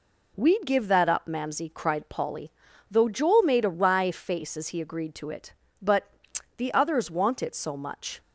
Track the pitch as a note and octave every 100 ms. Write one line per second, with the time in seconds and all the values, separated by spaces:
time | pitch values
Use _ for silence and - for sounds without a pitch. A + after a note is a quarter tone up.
0 | _ _ _ - C4+ G#4+ C4 C4+ G3+ F#3+
1 | E3+ - - D#3+ D3+ D3+ E3 - E3 D3+
2 | - - C#3+ D3 D3 _ _ - _ A3
3 | A#3 G3+ D#4 A4+ F4+ B3 G#3+ E3+ F#3 F#3
4 | F#3 - - E3+ D3+ D#3 D#3 F3 D#3+ E3
5 | D#3+ - D3+ - - _ _ _ F#3+ G3
6 | - _ _ - - - B3 - C#4+ C#4+
7 | G3 E3 G#3 B3+ - - D#3+ C#3+ C#3 -
8 | - - _